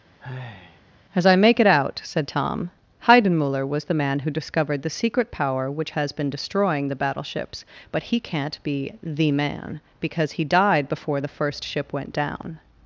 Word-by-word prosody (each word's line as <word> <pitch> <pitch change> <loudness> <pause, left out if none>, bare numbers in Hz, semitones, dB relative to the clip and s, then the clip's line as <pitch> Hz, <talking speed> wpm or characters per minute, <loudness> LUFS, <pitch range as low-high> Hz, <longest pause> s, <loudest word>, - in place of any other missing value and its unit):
"As 180 0 +1
I 185 -1 +8
make 225 +5 +7
it 225 - +6
out," 195 - +4
said 160 -4 -3
Tom, 175 +7 -3 0.4
"Heidenmuller 160 - +6
was 145 +1 -3
the 175 - -2
man 140 -2 0
who 155 - -3
discovered 150 -2 -2
the 160 - -3
secret 230 - -1
power 135 -2 -2
which 155 +2 -5
has 145 -2 -2
been 145 -2 -3
destroying 145 0 -1
the 140 - -4
battleships, 135 +1 -5 0.3
but - - -3
he 235 -1 -1
can't 150 -7 -5
be 140 0 -4
'the 155 -1 0
man,' 145 +2 -3 0.2
because 160 -2 -2
he 165 - -2
died 175 -3 +4
before 145 -1 -3
the 145 - -5
first 145 0 -4
ship 145 -2 -5
went 140 -1 -6
down. 155 +2 -5
150 Hz, 175 wpm, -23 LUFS, 140-175 Hz, 0.4 s, I